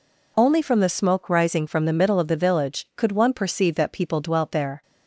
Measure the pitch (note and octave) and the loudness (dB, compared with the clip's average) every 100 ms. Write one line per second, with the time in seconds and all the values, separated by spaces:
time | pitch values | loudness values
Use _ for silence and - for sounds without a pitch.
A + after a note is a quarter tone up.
0 | _ _ _ - B3+ D#4+ D4 A3+ F#3 - | _ _ _ 2 4 2 2 2 2 0
1 | F#3 F#3 - F3 E3+ E3 D#3 D#3 D#3 E3 | 0 0 0 0 2 0 -2 -2 0 2
2 | G3 F#3+ D#3 D#3+ F3+ F3 C#3 - - - | 2 2 0 0 2 0 -2 -6 -14 -4
3 | G#3+ G3+ A#3+ B3+ F#3 - F#3 D#3+ D3+ - | -2 2 0 0 -6 0 -2 0 -4 -4
4 | F3 D#3 D#3 E3 D#3 D#3 C#3 C#3+ _ _ | -4 -4 -2 -2 -2 -4 -4 -8 _ _